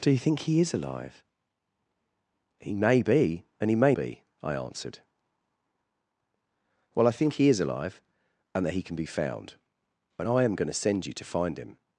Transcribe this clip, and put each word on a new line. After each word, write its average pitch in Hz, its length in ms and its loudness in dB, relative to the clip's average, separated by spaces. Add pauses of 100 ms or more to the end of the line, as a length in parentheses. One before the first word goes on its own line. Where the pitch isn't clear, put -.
"Do - 80 2
you 135 80 4
think 147 240 0
he 160 180 0
is 170 140 0
alive?" 67 500 -8 (1400)
"He - 140 -8
may 110 280 4
be 104 440 2 (140)
and 107 100 0
he 113 60 4
may 131 200 4
be!" - 300 -4 (200)
I 78 120 -4
answered. - 440 -10 (2000)
"Well, 117 120 4
I 117 40 6
think 151 240 0
he 139 120 4
is 113 140 6
alive, 71 400 -4 (540)
and 95 100 0
that 80 80 -2
he 92 80 -2
can 87 140 -10
be 80 100 -4
found, 58 500 -6 (600)
and 87 100 -6
I 127 160 2
am 110 120 2
going 87 140 -2
to - 40 -8
send 101 320 0
you - 80 -10
to - 120 -14
find 87 320 -4
him." 55 200 -14 (220)